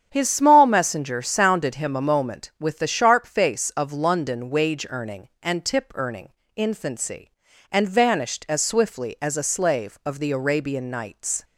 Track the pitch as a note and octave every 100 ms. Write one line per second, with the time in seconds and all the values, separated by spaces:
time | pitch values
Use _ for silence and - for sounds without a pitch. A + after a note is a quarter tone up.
0 | _ C#4 C4 - D4 D4 C4+ G#3 E3 E3
1 | C3+ B2 B2 - G3 F#3 D3 B2 D3+ C3+
2 | C#3+ D3 B2+ G2+ - _ D3+ - D#3 -
3 | A#3 A#3+ - - E3+ G#2 - - C#3+ D3
4 | D#3+ F3+ C3+ A#2+ B2 D3 D#3 D3+ - B2+
5 | A2+ G2 G#2 _ E3+ F3 - C4+ - -
6 | B2+ G#2 - _ _ - A3 G#3+ D3+ A#2+
7 | - F2+ - _ _ _ _ G3 G#3 G3+
8 | A#3+ F#3 B2 - - D3+ - A3 A3 -
9 | A#2+ - D3+ D3 C3+ - F3+ C3+ G2+ -
10 | D3 C#3 D3 C3+ C#3 D3+ C#3 C3+ B2+ B2
11 | G#2+ - - - _